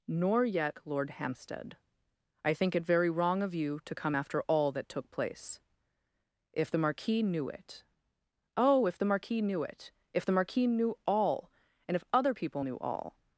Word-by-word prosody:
"Nor 195 +9 +3
yet 165 -10 -1
Lord 140 -1 -2
Hampstead. 130 -4 -8 0.7
I 155 +1 +3
think 185 +3 +1
it 175 - +2
very 175 0 +4
wrong 175 +3 +2
of 195 -3 -3
you 150 -3 -2
to - - -7
come 150 -3 -1
after 140 +1 -1
all 150 -3 +3
that 135 0 -6
took - - -8
place. - - -5 0.9
If 160 - -1
the 170 - +2
Marquis 165 +9 +1
knew 165 - 0
it" 190 - -14 0.7
Oh! 260 +2 +6
If 175 -2 0
the 200 - 0
Marquis 200 +3 +1
knew 195 -8 0
it! - - -13 0.2
If 175 - 0
the - - +1
Marquis 190 +7 +3
knew 230 -1 +2
all, 200 +1 +2 0.3
and 180 - 0
if 175 - -10
other 260 +2 +5
people 165 - -4
knew 130 -3 -3
all! - - -6
175 Hz, 180 wpm, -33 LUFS, 155-210 Hz, 0.9 s, Oh